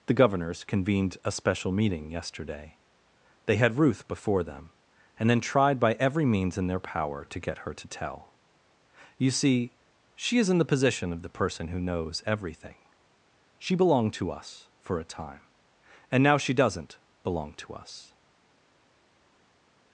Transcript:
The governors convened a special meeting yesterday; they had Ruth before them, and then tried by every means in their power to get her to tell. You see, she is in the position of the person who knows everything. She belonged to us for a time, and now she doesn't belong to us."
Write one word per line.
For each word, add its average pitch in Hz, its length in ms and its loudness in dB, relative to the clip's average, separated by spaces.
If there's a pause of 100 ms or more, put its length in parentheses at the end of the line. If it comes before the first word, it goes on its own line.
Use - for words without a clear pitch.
The 131 60 4
governors 98 500 4
convened 98 600 0
a 104 80 -2
special - 400 -2
meeting 92 380 -2
yesterday; 78 720 -12 (680)
they 107 120 4
had 113 200 4
Ruth 123 300 2
before 95 360 -2
them, 76 300 -12 (420)
and 113 140 2
then 120 100 4
tried 139 400 2
by 113 140 4
every 139 320 0
means 95 320 2
in 95 80 -2
their 90 140 -2
power 76 440 -6
to - 160 -12
get - 300 -8
her 76 60 -10
to - 120 -18
tell. - 520 -12 (800)
You 131 100 2
see, 123 480 0 (380)
she - 240 0
is 202 100 4
in 185 80 4
the 160 160 4
position 123 400 2
of 85 80 -6
the 85 160 -14
person 87 300 -2
who 90 120 -4
knows 85 460 -4
everything. 92 520 -6 (840)
She - 160 -2
belonged 123 380 4
to 87 180 -4
us - 380 -16 (100)
for - 180 -4
a 82 80 -6
time, 73 360 -14 (680)
and 127 120 4
now 147 160 4
she 135 140 -2
doesn't 101 440 0 (240)
belong 80 380 -4
to - 160 -14
us." - 400 -18 (1800)